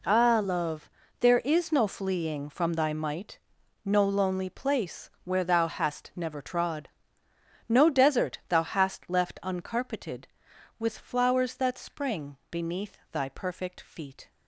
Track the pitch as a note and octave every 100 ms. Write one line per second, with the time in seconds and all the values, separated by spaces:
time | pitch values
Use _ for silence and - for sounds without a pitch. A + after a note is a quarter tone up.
0 | - A3 A#3+ A#3 G3 F3+ E3+ D#3 - _
1 | _ _ A#3+ B3 C4 E4 E4 D4 G#3 -
2 | F#3+ F#3 D#3+ D3+ C#3+ - E3+ D#3+ D#3 D#3
3 | D#3 D#3 - - _ _ _ _ G3 G#3
4 | G3 G3 F#3+ F#3+ F#3 - C4+ C#4 F3+ -
5 | - _ - F#3 F3 F3 E3 - D#3 -
6 | - - E3 D3+ - F3 E3+ D#3 D3 _
7 | _ _ _ _ _ _ - A#3 D#4+ C4
8 | C4+ B3 D3 - _ E3 E3 G3 F#3+ -
9 | - F3+ F3 - F#3 F3+ - A#3 B3+ G#3+
10 | - C3+ - _ _ - - _ A3+ -
11 | - B3 B3 B3+ B3+ - B3+ - - -
12 | C#4 F3+ C#3+ C#3 _ E3+ E3 F3 G#3 -
13 | _ D#3 C3+ - F#3 - F3+ - - -
14 | C#3+ - - _